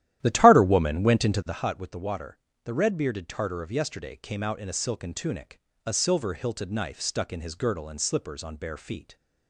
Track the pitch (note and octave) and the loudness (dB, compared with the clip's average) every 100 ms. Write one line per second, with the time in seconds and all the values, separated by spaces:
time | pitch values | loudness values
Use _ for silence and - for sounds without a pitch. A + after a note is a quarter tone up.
0 | _ _ B2 - A#3 E3+ F#2+ F#2+ D#2 D#2 | _ _ -2 8 10 10 8 6 4 2
1 | G#2+ A#2 A2 G2+ F#2 F2+ A2+ F2 F#2 F#2 | 4 4 2 0 -4 -4 -4 -6 -10 -10
2 | G2 F#2+ C#2+ - _ _ - A#2 A3 F3 | -8 -8 -10 -18 _ _ -8 0 0 0
3 | C#3 G2+ E2+ - G#2 F2 E2 B2+ D3+ - | -2 -4 -8 -6 -4 -4 -6 -4 -4 -8
4 | C#2 - - G#2 G#2 G#2+ G2 - - A2 | -14 -14 -8 -4 -4 -4 -6 -6 -4 -6
5 | F2+ E2+ E3 F2+ - - _ _ - G#2 | -8 -6 -6 -6 -10 -20 _ _ -6 -2
6 | - F3+ G#2+ E2+ A#2+ A2 F#2 A2 D#2+ - | 0 0 0 -4 -6 -6 -6 -4 -6 -6
7 | - - F#2 F2 E2 E2 B2 F2+ D#2 D2+ | -6 -4 -6 -6 -10 -4 -2 -2 -8 -6
8 | - D3 - C#2+ D#2+ D2+ E2 D#2 - F#2 | -4 -4 -6 -12 -12 -8 -8 -10 -8 -10
9 | - - _ _ | -10 -20 _ _